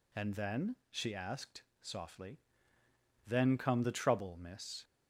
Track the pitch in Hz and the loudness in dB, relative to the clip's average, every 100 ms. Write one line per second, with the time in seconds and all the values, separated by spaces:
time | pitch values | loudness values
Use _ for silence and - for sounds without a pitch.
0 | _ - 104 104 101 113 202 254 _ - | _ -4 -2 -2 0 0 -2 -4 _ -4
1 | 117 98 92 135 - - _ _ - 104 | -4 -2 -4 -6 -8 -16 _ _ -8 -8
2 | 85 - 95 143 _ _ _ _ _ _ | -8 -10 -12 -12 _ _ _ _ _ _
3 | _ _ - 123 127 131 - 120 120 - | _ _ 0 4 6 4 4 2 2 2
4 | - 113 95 85 87 101 - - - _ | 4 4 0 -8 -12 -10 -10 -12 -14 _